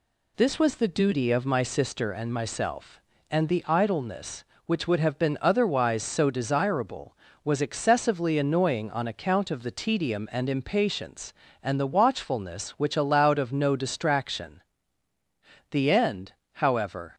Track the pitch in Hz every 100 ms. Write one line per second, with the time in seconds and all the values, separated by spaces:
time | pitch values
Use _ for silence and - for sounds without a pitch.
0 | _ _ _ - 262 - 311 - 220 180
1 | 196 151 120 120 131 131 123 - 131 -
2 | 110 95 117 120 113 - 98 71 - -
3 | _ _ _ 156 156 175 - 165 202 170
4 | 120 90 - - _ _ - 165 - 170
5 | 156 143 160 143 160 214 220 135 120 113
6 | - - 147 127 113 143 202 160 101 90
7 | 71 _ - _ 147 139 143 - - 240
8 | - 175 170 151 143 165 180 117 107 107
9 | 117 - 190 190 190 139 120 - - 220
10 | 147 104 107 123 131 135 - 208 208 -
11 | 76 - - _ - _ - 139 139 170
12 | 240 254 - 123 92 90 - - 147 156
13 | 143 147 147 143 123 139 143 135 127 -
14 | 165 143 - - 80 76 _ _ _ _
15 | _ _ _ _ _ - _ 147 135 202
16 | 214 95 95 _ _ - 143 120 104 92
17 | 85